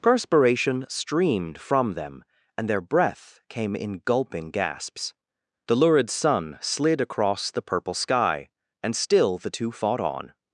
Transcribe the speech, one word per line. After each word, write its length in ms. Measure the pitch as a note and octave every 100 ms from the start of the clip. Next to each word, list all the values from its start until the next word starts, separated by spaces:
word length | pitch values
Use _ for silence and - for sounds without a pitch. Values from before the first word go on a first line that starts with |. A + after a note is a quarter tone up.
Perspiration 800 | A3+ B3 - D#3+ B2+ B2 - B2+ C3
streamed 680 | - - D3+ F3+ G#2 E2 D2+
from 340 | - C#3 A#2+
them 300 | D#2+ D2 C2+ _ _ _ -
and 120 | A2
their 120 | G2+
breath 600 | F2 D#3+ D3+ - - _ _
came 260 | A#2+ G#2+ G#2
in 260 | G#2 F#2 -
gulping 440 | B2 B2+ E2+ D#2+
gasps. 640 | G2 F2 C#2+ - - - _ _ _ _ _ -
The 80 | A#2+
lurid 340 | E3 D3+ A#2
sun 480 | - D#3 A2+ D#2+ C#2+
slid 400 | - - D3+ D#3
across 500 | B2+ - G2+ G2+ -
the 100 | -
purple 320 | - F#2 -
sky 540 | F2 - B2+ G2+ D2+ C#2 _ _ _
and 140 | A2 A2+
still 420 | - G3+ A#2 F2+
the 120 | G#2
two 220 | - A#2
fought 280 | - G#2+ A#2+
on. 340 | E2 C#2 - _ _